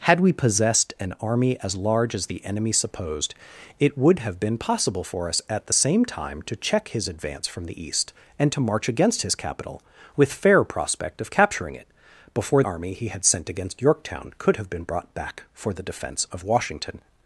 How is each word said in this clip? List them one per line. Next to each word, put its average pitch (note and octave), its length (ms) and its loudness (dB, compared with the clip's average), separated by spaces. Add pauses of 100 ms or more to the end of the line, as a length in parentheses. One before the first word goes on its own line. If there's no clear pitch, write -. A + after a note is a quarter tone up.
Had F3 140 8
we F#3 140 6
possessed A2 640 2
an F#2+ 220 -4
army B2 380 0
as G2 160 -4
large A2 400 0
as F#2+ 100 -2
the F2 180 -8
enemy G#2+ 280 -2
supposed, D#2 640 -4 (420)
it C#3+ 220 2
would E3 180 6
have G#2 220 -8
been A2 180 0
possible A2 460 -2
for F2 260 -6
us - 180 -4
at G#2+ 200 -4
the - 80 0
same G#3 320 4
time D2 380 -8
to A2+ 120 -8
check - 340 -2
his F#2 200 -4
advance D2+ 380 -8
from F2 180 -10
the - 180 -10
East - 300 -4 (240)
and D3 160 4
to D3 80 -2
march A2 260 0
against D3 360 2
his G2+ 120 -2
capital, - 460 -10 (340)
with C#3+ 160 6
fair F#3+ 320 6
prospect - 560 -4
of A2 100 -6
capturing F2+ 460 2
it, - 160 -18 (420)
before C3+ 300 4
army F2+ 320 -2
he A#2+ 120 -6
had F#2 180 -6
sent E2+ 240 2
against F#2 320 -6
Yorktown D#2 580 0
could - 180 2
have G#2 120 -8
been E2+ 140 -6
brought E2+ 320 -6
back - 380 -10
for - 200 -6
the F#2 140 -8
defense C#2+ 460 -6
of F2 100 -10
Washington. G2 560 -2 (260)